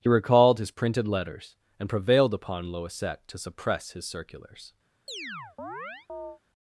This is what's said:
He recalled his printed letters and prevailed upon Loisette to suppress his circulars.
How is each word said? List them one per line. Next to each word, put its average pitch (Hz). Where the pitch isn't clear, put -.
He 123
recalled 120
his 104
printed 113
letters 92
and 104
prevailed 117
upon 87
Loisette 85
to -
suppress -
his 90
circulars. -